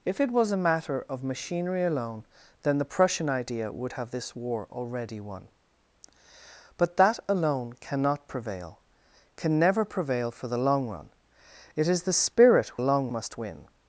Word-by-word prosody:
If 185 Hz, -, -3 dB
it 280 Hz, -3 st, +2 dB
was 235 Hz, -3 st, +3 dB
a 200 Hz, -, +1 dB
matter 160 Hz, -6 st, 0 dB
of 135 Hz, -2 st, -7 dB
machinery 175 Hz, +7 st, -3 dB
alone, 115 Hz, -10 st, -3 dB, 0.4 s
then 145 Hz, -1 st, +2 dB
the 145 Hz, 0 st, -3 dB
Prussian 185 Hz, -4 st, +3 dB
idea 120 Hz, -4 st, -3 dB
would 125 Hz, +3 st, -7 dB
have 125 Hz, -3 st, -7 dB
this 125 Hz, -1 st, -7 dB
war 120 Hz, -3 st, -5 dB
already 120 Hz, -3 st, -7 dB
won. 100 Hz, -2 st, -13 dB, 1.3 s
But 175 Hz, 0 st, +1 dB
that 195 Hz, +5 st, +6 dB
alone 150 Hz, -11 st, 0 dB
cannot 145 Hz, +1 st, -2 dB
prevail, 100 Hz, -10 st, -8 dB, 0.6 s
can 155 Hz, -1 st, +1 dB
never 195 Hz, +6 st, +4 dB
prevail 130 Hz, -, -2 dB
for 125 Hz, -, -10 dB
the 120 Hz, 0 st, -3 dB
long 135 Hz, +1 st, +2 dB
run. 90 Hz, -9 st, -11 dB, 0.7 s
It 155 Hz, +1 st, +1 dB
is 180 Hz, -1 st, +2 dB
the 185 Hz, 0 st, -1 dB
spirit 235 Hz, -, +6 dB
long 135 Hz, 0 st, +2 dB
must 115 Hz, -2 st, -6 dB
win. -, -, -10 dB
140 Hz, 160 wpm, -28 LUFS, 120-175 Hz, 1.3 s, that